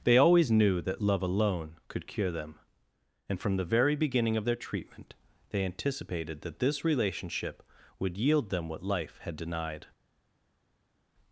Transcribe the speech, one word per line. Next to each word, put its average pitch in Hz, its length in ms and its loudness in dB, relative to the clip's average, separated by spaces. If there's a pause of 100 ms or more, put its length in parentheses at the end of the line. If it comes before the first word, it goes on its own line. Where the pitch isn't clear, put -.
They 120 140 6
always 160 340 6
knew 104 320 6
that 92 200 -2
love 101 220 2
alone 90 540 0 (120)
could - 180 -6
cure 95 240 -2
them, 78 300 -8 (680)
and 95 120 -2
from 98 160 0
the 92 80 0
very 120 320 2
beginning 120 400 2
of 107 80 -2
their 120 100 0
treatment - 600 -8 (340)
they 95 160 0
anticipated 85 800 -4
that 82 180 -8
this 143 240 0
relationship 101 840 -2 (300)
would 92 180 -2
yield 131 320 0
them 85 200 -2
what 80 140 -6
life 92 400 -4
had 80 160 -6
denied. 80 480 -6 (1500)